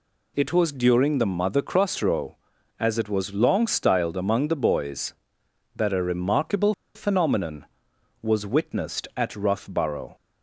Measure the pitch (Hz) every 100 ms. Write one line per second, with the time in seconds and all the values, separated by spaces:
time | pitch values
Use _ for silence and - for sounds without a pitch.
0 | _ _ _ - 135 175 165 143 123 120
1 | 143 143 110 87 92 131 143 180 196 -
2 | 101 80 69 _ _ _ _ _ 113 110
3 | 104 98 95 101 120 190 226 - 117 92
4 | 85 90 95 117 151 156 113 85 71 69
5 | - _ _ _ _ _ _ - 107 95
6 | 90 90 90 117 156 190 208 208 _ -
7 | - 190 160 110 85 76 - _ _ _
8 | _ _ 110 107 101 135 - 104 78 -
9 | - - 117 104 101 101 - 87 78 73
10 | 62 - _ _